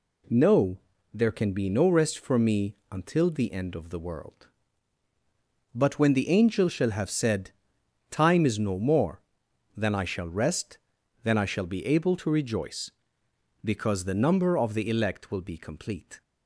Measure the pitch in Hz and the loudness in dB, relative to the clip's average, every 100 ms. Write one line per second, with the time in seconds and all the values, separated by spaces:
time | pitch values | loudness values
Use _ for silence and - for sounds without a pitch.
0 | _ _ _ 117 175 202 95 95 _ _ | _ _ _ 4 6 4 2 -4 _ _
1 | _ 107 113 - 107 95 95 107 185 170 | _ -2 -2 0 -2 -2 0 2 4 4
2 | 156 - - 127 113 104 101 - _ 95 | 2 -4 0 2 4 2 -2 -6 _ -12
3 | - 151 175 151 120 92 92 85 82 87 | -4 0 0 0 -4 -4 -6 -8 -10 -10
4 | 87 80 - _ - _ _ _ _ _ | -8 -10 -12 _ -20 _ _ _ _ _
5 | _ _ _ _ _ _ _ 120 139 - | _ _ _ _ _ _ _ -2 -2 4
6 | 147 131 - 185 226 208 180 - 123 107 | 4 4 2 4 4 4 0 0 -2 -2
7 | 98 - 117 101 95 _ _ _ _ _ | -4 -2 0 0 -4 _ _ _ _ _
8 | _ - 160 180 151 107 104 92 120 156 | _ 0 4 4 4 2 -2 0 2 2
9 | 92 - _ _ _ _ _ - 107 101 | 2 -4 _ _ _ _ _ -4 -2 -2
10 | 90 - 85 90 135 - - - _ _ | -4 -6 -6 -2 0 -2 -8 -18 _ _
11 | _ _ 110 107 98 - 90 92 104 156 | _ _ -2 0 0 -4 -6 -6 0 0
12 | 180 180 160 156 131 110 69 - - _ | 0 -2 0 -2 0 -4 -6 -10 -14 _
13 | _ _ _ _ _ _ 107 104 113 101 | _ _ _ _ _ _ -4 -2 0 -2
14 | 92 95 135 190 180 175 117 104 104 113 | -2 0 2 2 2 0 0 -2 -2 0
15 | 104 - - 101 87 85 - 78 - 92 | -2 -4 -8 -8 -8 -12 -12 -12 -8 -10
16 | _ - _ _ | _ -20 _ _